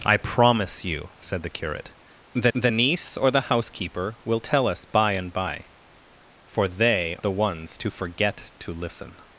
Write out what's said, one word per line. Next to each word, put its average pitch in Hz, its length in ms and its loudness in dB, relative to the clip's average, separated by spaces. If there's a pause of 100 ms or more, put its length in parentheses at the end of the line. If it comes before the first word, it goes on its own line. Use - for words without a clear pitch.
"I 104 140 4
promise 117 640 2
you," 78 360 -6
said 90 240 -6
the 85 80 -6
curate, - 400 -8 (420)
"the 120 200 4
the 120 180 2
niece 123 460 0
or 131 160 4
the - 160 0
housekeeper 113 800 -2
will 113 160 0
tell 135 260 2
us 90 160 -2
by 107 300 4
and 92 180 -4
by, 92 360 -4 (760)
for 101 240 0
they 90 560 2
the 104 80 2
ones 90 480 -2
to 120 120 -2
forget - 680 -2
to - 140 -10
listen." - 420 -8 (240)